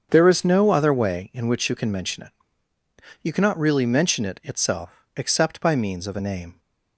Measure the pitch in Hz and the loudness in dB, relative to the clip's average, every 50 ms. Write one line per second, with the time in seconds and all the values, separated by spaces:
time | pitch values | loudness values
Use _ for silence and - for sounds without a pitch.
0 | _ _ - 160 170 185 175 - - 180 180 196 208 214 185 143 147 151 143 123 | _ _ 4 6 6 6 4 4 2 2 2 4 4 4 2 2 2 2 2 2
1 | 113 98 90 90 95 - - 127 117 117 120 113 - - - - 123 110 101 95 | 0 -2 -2 -4 -8 -10 -10 -6 -2 -2 -2 -2 -2 -6 -4 -4 -4 -4 -4 -4
2 | 87 - - - - - _ _ _ _ _ _ _ _ _ _ _ _ _ _ | -6 -8 -10 -10 -14 -20 _ _ _ _ _ _ _ _ _ _ _ _ _ _
3 | - - - _ _ 170 147 - 196 214 190 170 151 151 147 139 123 120 120 139 | -20 -20 -20 _ _ -4 0 2 0 0 2 2 0 2 2 2 2 2 2 2
4 | 180 175 - - 110 98 - - - - - - - - 95 87 85 - _ _ | 2 0 -2 -2 -4 -6 -6 -10 -14 -12 -8 -4 -2 -2 -4 -4 -6 -14 _ _
5 | _ _ _ - - - - - 160 156 - - - 165 156 127 110 98 92 90 | _ _ _ -10 -6 -4 0 0 0 -2 -2 -2 0 0 0 2 0 -2 -4 -6
6 | 85 101 95 104 98 101 98 90 87 85 82 _ _ _ _ _ _ _ _ | -8 -8 -6 -6 -6 -4 -6 -8 -10 -12 -18 _ _ _ _ _ _ _ _